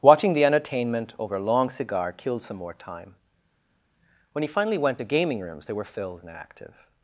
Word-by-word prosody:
Watching 150 +7 +10
the 145 -2 +6
entertainment 120 -6 +1
over 105 -2 -4
a - - -2
long 120 +6 +3
cigar 90 -8 -3
killed 120 +6 -5
some - - -9
more 85 -2 -10
time. 85 +4 -14 1.2
When 150 - -3
he - - +1
finally 205 +7 +1
went 140 -7 +1
to - - -5
gaming 150 - +1
rooms 80 -5 -11
they - - -7
were 105 0 -5
filled 90 -2 -9
and 85 - -19
active. 85 - -17
115 Hz, 195 wpm, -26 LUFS, 90-145 Hz, 1.2 s, Watching